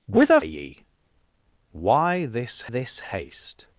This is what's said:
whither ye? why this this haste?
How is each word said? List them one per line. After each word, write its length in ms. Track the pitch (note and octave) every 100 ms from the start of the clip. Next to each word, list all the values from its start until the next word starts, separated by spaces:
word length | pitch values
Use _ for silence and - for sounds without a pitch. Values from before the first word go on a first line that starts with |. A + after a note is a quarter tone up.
| -
whither 320 | - C#4+ D#4
ye? 420 | D#2+ D2+ C#2+ - _ _ _ _ _ _ _ _ _
why 540 | D#2+ F2+ C#3 E3+ F3+ D3
this 360 | A2+ B2 - -
this 340 | A#2+ B2+ - -
haste? 540 | G2 C2+ - - - _